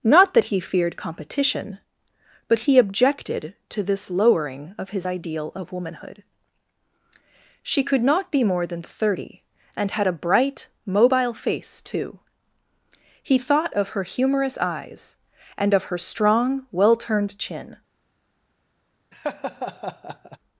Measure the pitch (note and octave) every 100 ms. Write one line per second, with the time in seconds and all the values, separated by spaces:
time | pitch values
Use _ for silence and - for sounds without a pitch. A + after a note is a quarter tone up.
0 | A3 D#4 G4 A#3+ - G3 - F3+ F3 -
1 | F3+ E3 D3+ - C#4 - - F#3+ _ _
2 | _ _ _ _ _ A3+ - C4 G3+ G3
3 | B3+ - - A#2 D#3+ - _ - F#3 G3
4 | - F3+ A3+ F3+ D3 C3+ D3+ G3+ F#3+ G#3
5 | F3+ F#3 D#3+ D#3 D3+ F#3+ E3+ F3+ F3 C#3+
6 | - - _ _ _ _ _ _ _ _
7 | _ - _ _ _ _ - - C4 C4
8 | B3 E4 - C#4 G#3+ F3+ F3 E3+ - -
9 | G#3+ E3+ - - _ _ _ - G3+ G#3+
10 | G3 E3+ E3+ G3+ C#4 C4+ - _ - F#3+
11 | B3 B3+ B3 A3 A3+ E3 - - - E3+
12 | C#3+ - _ _ _ _ _ _ _ _
13 | _ _ - C4 - D4 E4 - G3 G#3
14 | F3+ - C4 C4+ C4+ - F3+ D3+ - -
15 | - - _ _ - - G3+ G3 - F3
16 | - - G#3 A3+ B3 C4+ C4 F3 G#3 A3+
17 | - G#3+ G3+ - - D#3 - - _ _
18 | _ _ _ _ _ _ _ _ _ _
19 | _ - D4 - B3+ - A#3+ - G3 -
20 | - - - - _